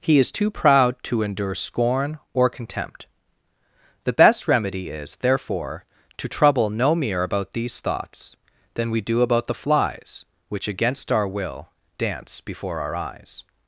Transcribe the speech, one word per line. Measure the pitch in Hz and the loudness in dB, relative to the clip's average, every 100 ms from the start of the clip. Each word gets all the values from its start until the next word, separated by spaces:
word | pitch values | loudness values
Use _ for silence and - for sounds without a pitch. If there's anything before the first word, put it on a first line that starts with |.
He | - 147 | 4 4
is | 127 | 4
too | - 208 | 2 -2
proud | - 151 139 123 127 | 2 4 6 4 0
to | - 117 | -2 -2
endure | 104 101 98 | 0 -2 -2
scorn | 95 - - 120 131 143 151 _ | 0 -2 0 0 0 -4 -8 _
or | - 127 | 2 2
contempt. | - 117 - - - - _ _ _ _ _ _ _ _ _ | 0 -8 -6 -8 -12 -20 _ _ _ _ _ _ _ _ _
The | - | -4
best | 123 175 240 - | 6 6 6 0
remedy | 127 104 95 87 | 0 0 -4 -6
is, | 78 73 - | -8 -8 -2
therefore, | 123 135 - 92 69 80 _ _ _ - | 0 0 -2 -4 -4 -10 _ _ _ -10
to | - | -10
trouble | - 147 135 107 | 4 4 4 0
no | 107 131 | 2 2
mere | 170 123 90 | 2 0 -2
about | 90 101 98 | 0 -2 -2
these | 117 120 - | -4 -2 -2
thoughts | - 73 - - - - _ _ _ | -2 -4 -6 -12 -14 -18 _ _ _
than | - 117 | -4 -2
we | 113 | -2
do | 101 117 | 0 2
about | 120 120 - | 4 2 0
the | |
flies | 123 143 151 92 - - - - _ _ | -6 0 2 2 -4 -14 -14 -16 _ _
which, | 101 - | -6 -4
against | 95 117 139 - | -2 0 0 0
our | 117 101 | 0 0
will, | 101 90 67 - _ _ - | -2 -6 -8 -14 _ _ -6
dance | 113 76 - - | -4 -4 -8 -10
before | - 92 95 80 | -10 -8 -6 -4
our | 73 | -4
eyes. | 85 78 - - - - _ | -4 -6 -10 -10 -10 -10 _